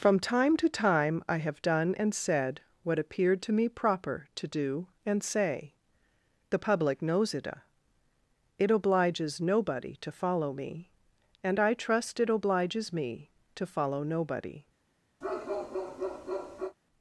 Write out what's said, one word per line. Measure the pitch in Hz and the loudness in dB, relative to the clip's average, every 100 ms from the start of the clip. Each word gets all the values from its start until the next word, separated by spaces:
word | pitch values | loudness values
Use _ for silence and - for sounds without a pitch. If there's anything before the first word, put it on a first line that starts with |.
From | 202 196 | 6 4
time | - 247 277 320 | 2 2 4 4
to | 330 | 2
time | - 208 165 147 165 - | 2 4 4 2 0 -2
I | 165 | -2
have | 156 147 | -2 -2
done | 170 160 170 185 | 0 2 2 0
and | 214 | -2
said | - - 151 131 147 _ _ | 0 0 0 0 -6 _ _
what | 170 156 | -2 -2
appeared | 151 - 185 185 | -2 0 2 2
to | - | 2
me | 214 233 | 2 2
proper | - 226 185 151 127 - - | 2 0 2 -2 -8 -8 -10
to | 156 | -6
do | 156 139 139 185 _ 214 | -2 -2 -4 -8 _ -4
and | 208 | -2
say. | - 220 185 131 147 _ _ _ _ _ _ _ _ | -2 0 0 -2 -8 _ _ _ _ _ _ _ _
The | 190 | -2
public | - 196 151 139 | 2 2 2 2
knows | 160 175 220 | 0 2 2
it. | 143 - - _ _ _ _ _ _ _ _ _ - | -2 -6 -10 _ _ _ _ _ _ _ _ _ -2
It | 196 | 2
obliges | 220 196 190 175 170 156 143 | 4 4 4 4 2 -4 -2
nobody | 170 214 190 131 135 135 | 2 2 2 -4 -8 -10
to | - | -12
follow | - 180 180 147 | -4 0 0 0
me, | 139 135 160 175 _ _ _ _ _ | -4 -8 -10 -14 _ _ _ _ _
and | 190 196 | -2 2
I | 208 | 2
trust | 233 - 226 - - | 2 0 0 0 0
it | 226 | 2
obliges | 220 196 185 180 220 220 | 2 2 2 2 -2 -4
me | 165 127 117 147 _ _ - | -4 -4 -6 -14 _ _ -8
to | 180 | -4
follow | - 143 139 | -2 0 0
nobody. | 147 165 156 131 - - _ _ _ _ _ _ - - 185 202 - 190 185 - 190 - 190 190 - - 381 - _ _ | -2 -2 -2 -4 -6 -14 _ _ _ _ _ _ -6 -6 -4 -6 -4 -6 -8 -6 -8 -8 -6 -6 -6 -8 -10 -10 _ _